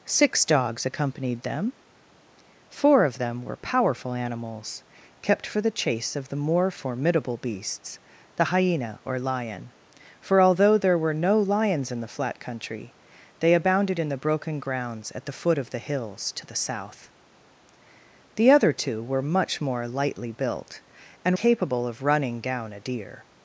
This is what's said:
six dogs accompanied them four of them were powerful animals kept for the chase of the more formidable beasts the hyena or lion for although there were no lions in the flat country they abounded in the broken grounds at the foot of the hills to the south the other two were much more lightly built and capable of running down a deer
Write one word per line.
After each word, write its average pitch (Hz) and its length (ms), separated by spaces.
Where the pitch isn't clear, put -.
six - 400
dogs 123 400
accompanied 131 580
them 151 300
four 277 360
of 127 120
them 123 260
were 117 140
powerful 156 560
animals 117 720
kept - 240
for - 160
the 220 100
chase - 440
of 139 140
the 143 60
more 165 360
formidable 131 680
beasts - 640
the 165 100
hyena 170 600
or 127 160
lion 123 520
for 190 200
although 185 360
there 190 200
were 160 160
no 180 260
lions 196 520
in 120 100
the 113 60
flat - 320
country 117 560
they 170 140
abounded 185 460
in 156 100
the 139 80
broken 156 420
grounds 123 540
at - 120
the 139 80
foot 170 240
of 131 120
the 120 100
hills 113 540
to - 120
the 110 100
south - 540
the 233 160
other 254 220
two 113 300
were 135 180
much 165 380
more 123 280
lightly 123 440
built 110 500
and 185 100
capable 160 520
of 120 160
running 135 400
down 117 320
a 101 60
deer 107 460